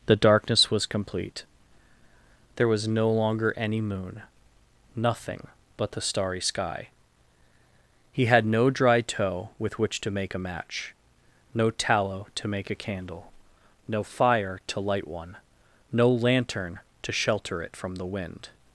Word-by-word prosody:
The 110 Hz, -, +8 dB
darkness 105 Hz, +1 st, +7 dB
was 105 Hz, -2 st, +2 dB
complete. 105 Hz, -2 st, -6 dB, 1.1 s
There 120 Hz, -, +3 dB
was 110 Hz, -1 st, +1 dB
no 110 Hz, 0 st, +2 dB
longer 110 Hz, -1 st, +1 dB
any 110 Hz, -1 st, -2 dB
moon; 95 Hz, -3 st, -7 dB, 0.7 s
nothing 115 Hz, 0 st, -3 dB, 0.3 s
but -, -, -4 dB
the -, -, -7 dB
starry 95 Hz, -1 st, -1 dB
sky. -, -, -3 dB, 1.2 s
He 130 Hz, -2 st, +1 dB
had 115 Hz, -2 st, +7 dB
no 115 Hz, +4 st, +4 dB
dry 125 Hz, -3 st, +5 dB
tow 100 Hz, -2 st, -3 dB
with 110 Hz, 0 st, -5 dB
which 110 Hz, -, -1 dB
to 110 Hz, -, -4 dB
make 100 Hz, -1 st, -5 dB
a -, -, -4 dB
match, 90 Hz, -2 st, -7 dB, 0.6 s
no 115 Hz, 0 st, +3 dB
tallow 100 Hz, -2 st, 0 dB
to 110 Hz, -, -4 dB
make 100 Hz, 0 st, -5 dB
a -, -, -1 dB
candle, 90 Hz, -5 st, -10 dB, 0.5 s
no 105 Hz, -2 st, -2 dB
fire 100 Hz, -4 st, +1 dB
to 100 Hz, -, -3 dB
light 100 Hz, 0 st, -2 dB
one, 85 Hz, +1 st, -12 dB, 0.6 s
no 120 Hz, +1 st, +5 dB
lantern 120 Hz, -7 st, +1 dB, 0.2 s
to -, -, -5 dB
shelter -, -, -1 dB
it -, -, -12 dB
from 95 Hz, 0 st, -9 dB
the 90 Hz, 0 st, -8 dB
wind. 95 Hz, -2 st, -9 dB
105 Hz, 145 wpm, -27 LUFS, 95-115 Hz, 1.2 s, The